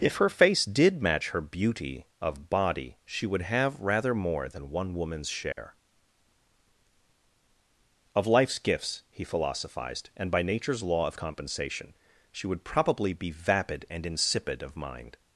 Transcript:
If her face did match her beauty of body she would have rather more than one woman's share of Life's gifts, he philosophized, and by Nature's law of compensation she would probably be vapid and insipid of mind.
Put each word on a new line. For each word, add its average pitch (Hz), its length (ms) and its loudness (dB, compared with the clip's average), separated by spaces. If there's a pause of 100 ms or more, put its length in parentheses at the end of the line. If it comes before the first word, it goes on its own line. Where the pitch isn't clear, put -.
If 135 140 2
her 202 140 4
face 190 360 6
did 151 380 4
match 80 300 2
her 87 100 0
beauty 78 640 -2 (160)
of 73 280 -4
body 85 460 0 (100)
she - 200 -6
would 95 160 0
have 123 360 0
rather 110 380 0
more 82 320 0
than 71 240 -12
one 90 220 -2
woman's 80 340 -4
share - 480 -6 (2500)
of 101 100 4
Life's 110 340 6
gifts, - 520 -2
he - 120 -10
philosophized, 67 920 -4
and 95 160 -4
by 90 100 4
Nature's 110 420 -2
law 82 220 2
of 73 140 -4
compensation - 760 -8 (360)
she - 160 -8
would 92 160 -2
probably 113 520 0
be 87 160 -6
vapid 85 580 0
and 82 160 -6
insipid 78 580 -2
of 71 140 -12
mind. 64 400 -10 (180)